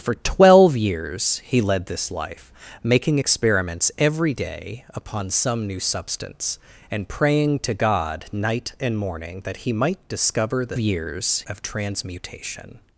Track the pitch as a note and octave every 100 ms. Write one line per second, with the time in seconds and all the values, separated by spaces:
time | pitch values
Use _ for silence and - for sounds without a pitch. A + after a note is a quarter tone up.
0 | - A#2 - - F#3+ F#3 F#3+ B2+ G#2 E2
1 | D#2+ F#2 - - - B2 G2+ F#2+ F#2+ F2+
2 | - F2 D2+ - - - - - A#2 B2
3 | - C#3+ - - A2+ G2 F2+ E2 - -
4 | D3 D#3 D#3+ B2+ E2+ D#2+ F2+ A#2 - -
5 | - G#2+ F#2+ - C3 A#2 G#2 F#2 - F#2+
6 | - - F#2+ F#2 - - - - - G#2+
7 | F#2+ - D3 D3 D3 C#3+ - G#2 A2 G2
8 | D#2+ D#2 - G#2 G#2+ A#2 - - B2 A2
9 | G2 E2 E2 F#2 F#2+ - B2+ A2 C#3 F#3+
10 | _ G#2 - - A2 B2+ B2 F#2 G#2+ F2+
11 | D#2+ E2 - - - G2 - G#2+ G2+ G2
12 | F#2 F2+ - - - - - A2 _